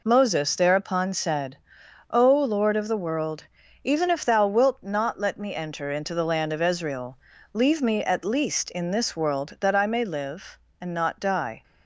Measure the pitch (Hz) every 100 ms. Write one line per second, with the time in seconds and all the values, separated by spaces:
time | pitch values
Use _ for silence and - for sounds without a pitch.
0 | 220 247 254 165 147 - 180 190 - 185
1 | 190 185 175 151 135 - _ - - -
2 | _ 240 247 285 269 208 214 214 214 220
3 | 170 160 156 156 - _ _ _ - 294
4 | 359 339 - 226 202 208 262 262 196 208
5 | 226 - 202 - 208 - 160 - 143 147
6 | 151 170 165 160 156 156 170 175 160 131
7 | 123 - _ - _ 208 262 320 240 214
8 | - 180 190 262 254 - - 180 175 208
9 | 233 165 156 139 147 - 196 196 208 233
10 | 220 151 139 160 - - _ _ 180 170
11 | 165 - 196 185 127 113 _ _